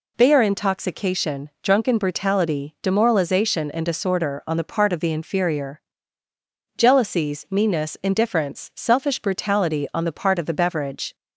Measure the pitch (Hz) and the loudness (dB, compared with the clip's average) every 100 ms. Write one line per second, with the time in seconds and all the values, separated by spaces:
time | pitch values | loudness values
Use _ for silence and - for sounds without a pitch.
0 | _ - 254 294 214 202 202 190 190 - | _ 2 6 6 4 2 -2 -2 -6 -4
1 | 196 185 165 139 143 _ - 202 240 233 | -4 -2 -4 -6 -10 _ 0 2 2 0
2 | 156 - 196 196 165 143 143 _ 190 190 | 0 -2 0 0 0 -2 -6 _ -2 2
3 | 233 220 175 185 214 170 151 165 160 160 | 4 2 2 0 0 -2 -4 -4 -4 -4
4 | 185 180 156 139 - 165 156 - 208 170 | -2 -2 -2 -6 -4 -4 -2 0 0 0
5 | 165 156 - 190 180 147 139 147 _ _ | -2 -4 -4 -2 0 -2 -4 -10 _ _
6 | _ _ _ _ _ _ _ - 233 269 | _ _ _ _ _ _ _ 2 4 4
7 | 226 175 151 147 - 196 220 165 156 - | 2 -2 -2 -4 -4 0 2 0 -4 -4
8 | 196 190 226 170 143 - - - - 247 | -2 0 0 0 -2 -8 -16 -8 2 2
9 | 285 - 202 190 - 208 170 151 143 165 | 2 -2 -2 -2 -2 0 0 0 -2 -2
10 | 170 - 196 180 156 151 175 160 139 143 | -4 0 0 0 -2 0 0 0 -6 -6
11 | - _ _ | -12 _ _